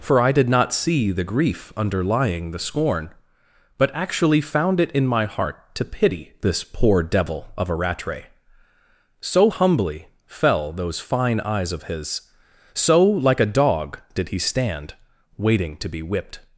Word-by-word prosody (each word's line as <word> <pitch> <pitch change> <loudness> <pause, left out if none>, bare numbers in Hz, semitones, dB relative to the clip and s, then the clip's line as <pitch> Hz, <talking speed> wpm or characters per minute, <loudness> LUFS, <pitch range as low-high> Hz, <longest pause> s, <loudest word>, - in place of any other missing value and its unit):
For 135 -4 +4
I 125 +2 +5
did 135 -3 +4
not 125 0 +3
see 145 -12 +1
the 90 0 -2
grief 130 - -2
underlying 100 -3 -1
the 85 - -8
scorn, 145 - -2 0.6
but 135 0 +3
actually 160 -2 +2
found 155 +5 0
it 170 -1 +2
in 140 -1 +2
my 115 -4 +1
heart 105 - -6
to - - -3
pity - - -1
this - - 0
poor 100 -7 +2
devil 85 +2 -2
of 90 -3 -3
a 85 - -1
Rattray: 90 +1 -4 0.9
so 200 +5 +4
humbly 175 - +1 0.2
fell 75 0 +1
those 85 -1 -5
fine 125 -3 0
eyes 100 -4 -3
of 85 - -9
his, 75 -2 -5 0.5
so 165 +2 +5
like 135 - +4
a 105 -2 +2
dog 80 - +1 0.2
did - - -3
he 95 - -4
stand, 90 - -2 0.4
waiting 100 -8 +1
to - - -7
be 80 - -8
whipped. 80 - -6
110 Hz, 160 wpm, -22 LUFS, 85-140 Hz, 0.9 s, I